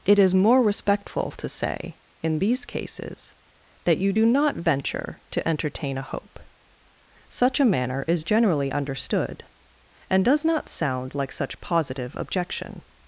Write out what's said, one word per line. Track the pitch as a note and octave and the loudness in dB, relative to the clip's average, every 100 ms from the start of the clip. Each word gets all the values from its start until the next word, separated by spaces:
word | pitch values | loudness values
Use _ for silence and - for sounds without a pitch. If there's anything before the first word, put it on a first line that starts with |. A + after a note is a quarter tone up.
It | - G3+ | 4 6
is | F#3+ | 6
more | F#3 G3+ B3+ | 6 6 6
respectful | A3+ G#3 - G3+ - - - | 4 0 0 0 -2 -4 -4
to | - C3 | -6 -6
say, | - D2+ - - - _ _ | -4 -4 -4 -8 -12 _ _
in | E3 D#3 | -2 0
these | G3+ B3+ | 0 0
cases, | - - - - - - - - _ _ _ _ | -4 -8 -8 -8 -10 -10 -16 -20 _ _ _ _
that | - E3 | 0 2
you | G3 | 2
do | G3 | 2
not | A3+ C4 D4+ - | 4 4 0 0
venture | F3 C#3 - - - - _ | 0 0 -2 -6 -8 -12 _
to | - - | -4 -2
entertain | D3+ D3 - C#3 C3+ | -2 -4 -4 -6 -6
a | |
hope; | C3+ - - - - _ _ _ _ _ _ - - | -6 -8 -8 -20 -20 _ _ _ _ _ _ -20 -10
such | - B3+ - | 0 2 4
a | |
manner | C4 C#3+ B2 C3 - | 4 4 0 -2 0
is | E3+ | 0
generally | - G#3+ A3+ D3 C#3 | 2 2 4 2 0
understood, | C#3+ C#3 C#3 - G3 B2+ - - _ _ _ _ _ - | -2 -4 -4 -2 0 -2 -6 -16 _ _ _ _ _ 0
and | F#3+ | 2
does | G3 D4 | 4 2
not | D#4+ E4 - | 2 0 -2
sound | - D3 B2+ B2+ | -2 -2 -2 -4
like | C#3+ C3+ | -4 -4
such | - C3+ - | -2 -4 -6
positive | - E3+ D#3 C3+ B2+ - | 0 0 0 -4 -6 -6
objection.' | C#3+ F#3 F3 - - - - _ | -4 -2 -4 -6 -8 -12 -16 _